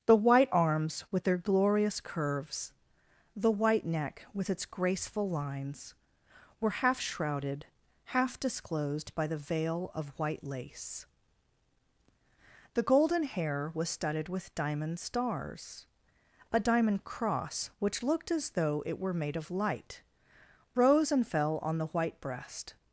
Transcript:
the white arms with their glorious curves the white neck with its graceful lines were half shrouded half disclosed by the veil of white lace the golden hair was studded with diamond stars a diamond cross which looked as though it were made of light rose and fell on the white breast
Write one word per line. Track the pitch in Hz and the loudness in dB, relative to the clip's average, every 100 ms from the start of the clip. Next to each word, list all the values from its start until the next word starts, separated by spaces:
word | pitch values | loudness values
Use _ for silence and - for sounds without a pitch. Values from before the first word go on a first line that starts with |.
| - | 6
the | |
white | 226 226 247 269 | 6 8 6 6
arms | 175 165 156 160 - - | 4 4 2 -2 -6 -4
with | 185 | -2
their | 185 180 | 0 0
glorious | 190 190 202 208 208 - | 2 4 4 2 0 -2
curves | - 170 147 143 143 - - _ _ _ _ _ _ | -8 -4 -2 -2 -6 -10 -10 _ _ _ _ _ _
the | 208 220 | 0 0
white | 208 220 220 | 4 2 2
neck | - 165 143 - - | 0 -2 -4 -8 -10
with | 196 190 | -4 -2
its | 180 | -2
graceful | - - 180 190 - 214 202 | -4 -2 0 0 -4 -4 -2
lines | 160 143 139 139 143 - - _ _ _ - - _ | -2 -4 -6 -8 -10 -14 -20 _ _ _ -20 -20 _
were | 220 - | -2 2
half | 254 - | 2 2
shrouded | - - 151 143 139 139 - _ _ _ | -4 -4 -2 -2 -4 -6 -10 _ _ _
half | - 254 254 - | -4 0 0 -2
disclosed | 262 - - 156 147 151 - | -4 -4 -6 -4 -2 -4 -6
by | - 156 | -4 -4
the | 156 | -4
veil | 143 160 160 170 180 | -4 -2 -2 -4 -6
of | 160 143 - | -6 -8 -4
white | 156 160 | -4 -4
lace | 139 135 123 - - - - _ _ _ _ _ _ _ _ _ _ _ _ _ - - - | -8 -10 -10 -14 -12 -14 -16 _ _ _ _ _ _ _ _ _ _ _ _ _ -20 -20 -4
the | - | -2
golden | 233 269 320 339 | 4 6 6 2
hair | 285 185 156 143 151 | -2 -2 -2 -2 -4
was | 160 170 | -4 -4
studded | - 151 156 156 | -2 -2 -2 -4
with | 185 - | -6 -6
diamond | - 147 147 156 170 | -4 -2 -2 -4 -6
stars | - 240 247 160 73 - - - - _ _ _ _ _ - | -6 -4 -2 -4 -6 -10 -16 -18 -20 _ _ _ _ _ -2
a | 226 | 0
diamond | 220 233 220 196 | 4 4 4 0
cross | - - 220 139 - - - _ | -4 -2 0 0 -2 -8 -10 _
which | 202 - | -2 0
looked | 240 320 - | 0 -2 0
as | 330 - | -4 -2
though | - 156 147 - | 0 0 0 -4
it | 165 | -4
were | 190 | -2
made | 175 147 | -2 -2
of | 156 160 | -4 -6
light | 185 208 143 - - _ _ _ - - _ _ | -2 -2 -4 -10 -20 _ _ _ -20 -20 _ _
rose | - 247 302 302 | 4 8 8 6
and | 277 233 | 2 2
fell | 156 147 156 | 2 2 0
on | - 165 | -2 -2
the | 156 | 0
white | 175 165 - | 0 -2 -4
breast | 139 123 - - - - _ | -8 -8 -10 -14 -14 -18 _